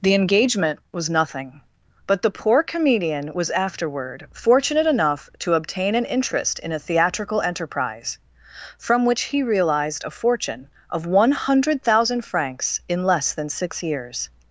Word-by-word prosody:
The 195 Hz, 0 st, +5 dB
engagement 195 Hz, -, +3 dB
was 170 Hz, -2 st, -3 dB
nothing; 145 Hz, -4 st, -2 dB, 0.5 s
but 195 Hz, -2 st, +1 dB
the 225 Hz, -, +3 dB
poor 225 Hz, +8 st, +3 dB
comedian 190 Hz, -, 0 dB
was 175 Hz, -1 st, -2 dB
afterward 150 Hz, -9 st, -4 dB
fortunate 280 Hz, +6 st, +3 dB
enough 155 Hz, -, +1 dB
to 175 Hz, -, +1 dB
obtain 185 Hz, +6 st, -1 dB
an 240 Hz, -, +1 dB
interest 255 Hz, +1 st, -1 dB
in 165 Hz, -, -8 dB
a 160 Hz, -, -3 dB
theatrical 180 Hz, +7 st, 0 dB
enterprise, 180 Hz, -2 st, -4 dB, 0.6 s
from 240 Hz, +1 st, +2 dB
which 245 Hz, -1 st, +2 dB
he 285 Hz, 0 st, -1 dB
realized 155 Hz, -, 0 dB
a -, -, -7 dB
fortune 220 Hz, -, -2 dB, 0.2 s
of 170 Hz, 0 st, -4 dB
one 200 Hz, +8 st, +5 dB
hundred 275 Hz, +1 st, +1 dB
thousand 230 Hz, +2 st, +3 dB
francs 135 Hz, -, -2 dB
in 180 Hz, +1 st, -2 dB
less 175 Hz, -6 st, +2 dB
than 150 Hz, -1 st, -6 dB
six 175 Hz, +4 st, -4 dB
years. 140 Hz, -7 st, -5 dB
185 Hz, 150 wpm, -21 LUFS, 155-235 Hz, 0.6 s, The